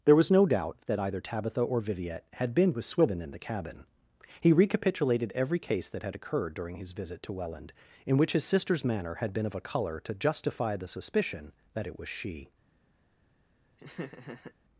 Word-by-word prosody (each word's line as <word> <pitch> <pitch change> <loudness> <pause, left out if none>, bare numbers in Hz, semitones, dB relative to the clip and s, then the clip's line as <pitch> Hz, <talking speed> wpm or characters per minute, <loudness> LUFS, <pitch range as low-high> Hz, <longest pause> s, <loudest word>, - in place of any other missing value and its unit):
There 150 - +10
was 165 +4 +6
no 195 +1 +9
doubt - - -1
that 105 -3 0
either 95 -1 -3
Tabitha 115 +4 -3
or 120 0 +1
Viviette 90 -6 -6
had 125 -1 -3
been 180 -1 +6
with 115 - -5
Swithin 155 - +3
in 80 - -10
the 70 - -13
cabin. - - -8 0.5
He 170 - +7
recapitulated 170 - +3
every 130 +7 0
case - - -2
that - - -8
had - - -7
occurred 80 - -4
during 85 +1 -8
his 90 -2 -9
visit 90 -2 -9
to 105 - -7
Welland 85 -5 -9 0.4
in 135 0 +4
which 155 +3 +4
his 160 - +4
sister's 185 -5 +3
manner 100 -10 -2
had 115 0 -4
been 110 +2 -2
of 105 - -5
a 95 - -6
colour 80 0 -4
to 110 - -8
justify 110 -2 0
the 90 -2 -8
suspicion 95 - -2 0.2
that - - -5
it - - -11
was - - -10
she. - - -8
115 Hz, 185 wpm, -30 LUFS, -, 0.5 s, There